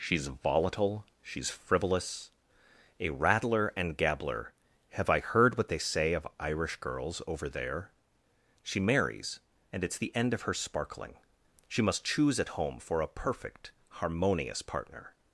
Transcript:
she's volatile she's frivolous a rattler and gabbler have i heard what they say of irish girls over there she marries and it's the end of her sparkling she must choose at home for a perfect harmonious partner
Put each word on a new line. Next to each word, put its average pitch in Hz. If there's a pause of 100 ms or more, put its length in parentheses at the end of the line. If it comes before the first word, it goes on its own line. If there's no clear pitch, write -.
she's 78
volatile 90 (160)
she's -
frivolous - (680)
a 87
rattler 104
and 87
gabbler 73 (380)
have 98
i 78
heard 117
what 110
they -
say 82
of 82 (140)
irish 78
girls 65
over 76
there 67 (720)
she -
marries 95 (320)
and 92
it's -
the -
end 120
of 110
her 95
sparkling - (520)
she -
must 98
choose 147
at 85
home 71
for 82
a 78
perfect - (180)
harmonious 85
partner - (180)